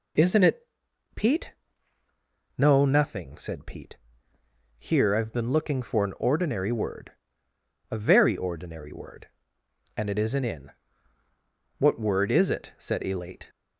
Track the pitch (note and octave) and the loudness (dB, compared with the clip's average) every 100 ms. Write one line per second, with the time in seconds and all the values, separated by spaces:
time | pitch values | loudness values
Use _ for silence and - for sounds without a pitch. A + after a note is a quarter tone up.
0 | _ - F3+ G#3 F3+ - _ _ _ _ | _ 0 2 6 4 2 _ _ _ _
1 | _ - A#3 D4+ - _ _ _ _ _ | _ -2 0 0 -6 _ _ _ _ _
2 | _ _ _ _ _ - C#3+ C#3 C#3 C#3+ | _ _ _ _ _ 0 4 4 4 2
3 | C#3+ G2+ C#2+ C#2+ - E2 - D#2 - - | 0 -6 -10 -10 -8 -8 -8 -12 -14 -20
4 | _ _ _ _ _ _ _ _ - D#3 | _ _ _ _ _ _ _ _ -2 2
5 | G#2+ G#2 A2 A#2+ A2+ D3+ - C3+ A#2+ A2 | 2 2 0 -4 0 -2 -2 -6 0 0
6 | G2+ - A#2+ D#3 E3+ G#2+ G2 A#2 D#2+ G1+ | 0 -2 -2 0 -2 -2 -2 -2 -4 -6
7 | - _ _ _ _ _ _ _ _ A2 | -16 _ _ _ _ _ _ _ _ -6
8 | A2 G#3 E3+ F#2 F#2 E2+ E2+ E2 D2+ - | 2 4 4 0 -4 -6 -10 -12 0 0
9 | - - - _ _ _ _ _ _ - | 0 -8 -20 _ _ _ _ _ _ -2
10 | G2+ G2+ A2 C#3 B2 D2+ C#2 _ _ _ | 0 2 2 2 0 -4 -10 _ _ _
11 | _ _ _ _ _ _ _ _ C#3+ - | _ _ _ _ _ _ _ _ 0 2
12 | G#2+ F#2+ G2+ C3 F#3 G#2 - _ - G#2 | 0 2 2 2 2 -2 -6 _ -6 -4
13 | F#2+ F#2+ F2 - - _ _ | -2 -6 -8 -14 -20 _ _